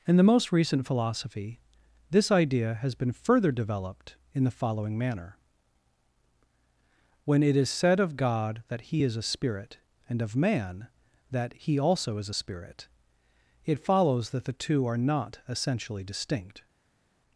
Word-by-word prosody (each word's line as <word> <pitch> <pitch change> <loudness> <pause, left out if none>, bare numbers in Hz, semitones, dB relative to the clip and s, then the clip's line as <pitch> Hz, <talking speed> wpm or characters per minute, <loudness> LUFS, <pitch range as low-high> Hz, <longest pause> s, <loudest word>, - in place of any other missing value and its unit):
In 170 - +6
the 180 - +9
most 230 +2 +6
recent 150 -6 +2
philosophy 115 -3 -4 0.5
this 205 +5 +4
idea 130 - +3
has 135 -3 -3
been 125 0 -2
further 230 - +3
developed 105 -6 -6 0.2
in 135 -3 +1
the 130 - +2
following 110 -3 -4
manner.? 110 -7 -5 1.9
When 145 0 +4
it 145 -1 +4
is 135 -3 +3
said 180 +2 +4
of 175 -9 0
God 115 -3 -1
that 120 -1 -7
he 155 +3 -1
is 125 -5 0
a 115 - -5
Spirit, 105 -2 -4 0.3
and 120 -1 -3
of 115 -1 -5
man 120 - -1 0.4
that 120 -1 -4
he 150 -3 -2
also 145 - +1
is 105 0 -7
a - - -8
Spirit, 100 -4 -8 0.8
it 155 -4 -1
follows 145 - +3
that 125 -1 -6
the 130 - -3
two 135 +1 0
are 120 0 -2
not 135 0 -1
essentially 115 -6 -4
distinct. 100 0 -6
125 Hz, 150 wpm, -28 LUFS, 110-145 Hz, 1.9 s, the